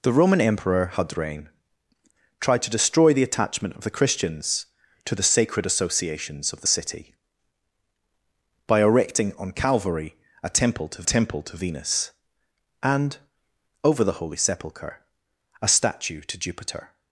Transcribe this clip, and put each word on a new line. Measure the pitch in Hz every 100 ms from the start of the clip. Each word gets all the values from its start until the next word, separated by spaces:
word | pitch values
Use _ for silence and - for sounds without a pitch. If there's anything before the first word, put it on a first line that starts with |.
The | 120
Roman | 127 185 190
emperor | 117 104 92 92 92
Hadrian | - 82 - 78 76 76 _ _ _ _ _ _ _ _ _
tried | - 123
to | -
destroy | 110 - - 160
the | 135
attachment | 131 - 107 - 95
of | -
the | 107
Christians | - 139 - 85 78 - - - _ _ _
to | -
the | 104 -
sacred | - 113 - 92
associations | - 90 - 85 76 - 73 -
of | -
the |
city | - - - 76 - _ _ _ _ _ _ _ _ _ _ _ _ _ _ _ -
by | 107
erecting | 104 120 - - 104 -
on | 95
Calvary | - 131 123 98 82 78 _ _ _
a | -
temple | - 123 - 78
to | -
temple | 82 120 110 73
to | - 82
Venus, | 90 73 - - - _ _ _ _ _ _ _
and, | 135 139 143 - _ _ _ _ _ _
over | 147 151
the | 95 85
Holy | 82 73
Sepulchre, | - 90 80 - 73 - _ _ _ _ _ _
a | 110
statue | - 117 - - 78
to | - 87
Jupiter. | 92 - - - - _ _